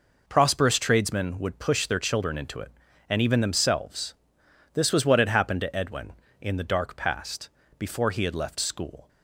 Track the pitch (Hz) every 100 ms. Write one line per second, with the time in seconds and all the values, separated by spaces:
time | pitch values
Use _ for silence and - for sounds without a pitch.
0 | _ _ _ 151 143 - 135 - - 113
1 | 101 104 92 92 98 - - - - 95
2 | - 113 92 76 71 - 50 _ _ _
3 | _ 104 117 123 107 92 - 90 - -
4 | - _ _ _ _ _ _ - 156 170
5 | 135 120 107 110 98 92 90 95 95 69
6 | 52 - _ _ 101 92 82 92 85 -
7 | - 64 - - - _ _ _ 104 -
8 | 117 101 90 82 73 - - - 82 -
9 | _ _